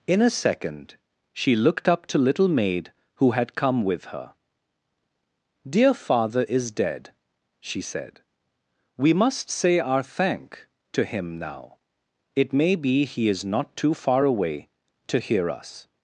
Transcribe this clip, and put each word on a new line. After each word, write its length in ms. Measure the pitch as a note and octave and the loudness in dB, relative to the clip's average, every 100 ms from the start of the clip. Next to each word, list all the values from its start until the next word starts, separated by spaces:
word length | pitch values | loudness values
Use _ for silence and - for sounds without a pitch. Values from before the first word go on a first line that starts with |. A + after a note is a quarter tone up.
| - | 2
In 140 | F#3+ | 2
a 80 | A#3+ | 2
second 640 | - A2+ E2+ E2 D2+ C#2+ - _ _ _ | 2 -2 -2 -6 -10 -16 -20 _ _ _
she 220 | - - | -4 0
looked 320 | A2+ B2 F3 - | 4 4 2 0
up 180 | E3+ - | 0 0
to 100 | D#3+ | 2
Little 300 | B2+ C#3+ F#3+ | 2 2 2
Maid 440 | C#3+ G2+ F2+ E2 _ _ | 2 0 -2 -6 _ _
who 160 | _ C3 | _ 2
had 240 | A#2 A#2+ | 2 -4
come 280 | - C#3 B2+ | -2 0 0
with 220 | F#2+ E2+ | 0 -2
her." 280 | - D2 B1+ _ _ _ _ _ _ _ _ _ _ _ _ _ C3+ | -6 -14 -14 _ _ _ _ _ _ _ _ _ _ _ _ _ -2
Dear 240 | E3+ C4+ | 4 4
Father 500 | B3 - B2 A2 B2 | 2 0 2 2 0
is 280 | B2 B2+ A#2+ | 0 -2 -2
dead," 420 | G#2+ F2+ C2 - _ _ _ _ _ | -2 -2 -4 -14 _ _ _ _ _
she 220 | - G2 | -10 -10
said." 400 | - - B1 - _ _ _ _ _ _ _ - | -8 -10 -12 -18 _ _ _ _ _ _ _ 0
We 160 | C#3+ | 2
must 360 | E3+ A#3+ - - | 4 2 -2 -10
say 300 | - F3 F3 | -2 0 0
our 240 | B2+ C3+ | 0 -2
thank 640 | C3 - F#3 F#2 - - - _ _ | -2 -4 -2 -4 -10 -20 -20 _ _
to 120 | - | -4
him 320 | G#2 G2+ F2 E2 | -2 -4 -8 -8
now, 400 | D#2+ C2+ B1 _ _ _ _ _ _ | -10 -12 -16 _ _ _ _ _ _
it 160 | - C3+ | -2 0
may 240 | C#3 E3 | 0 2
be 300 | F#3+ C#3 C3+ | 0 0 0
he 240 | C#3 - A2 | 0 0 0
is 160 | F#2 | 0
not 300 | G2 G#2+ C#3+ | -2 -4 -4
too 180 | - D3+ | -2 -2
far 320 | D#3+ - B2+ | 0 0 2
away 440 | C#3+ A#2 E2+ D2 - _ _ _ - | 2 0 -2 -4 -12 _ _ _ -4
to 140 | C3 | -4
hear 300 | - G#2+ E2+ | 0 -2 0
us." 360 | C2 - - - _ | -6 -12 -20 -20 _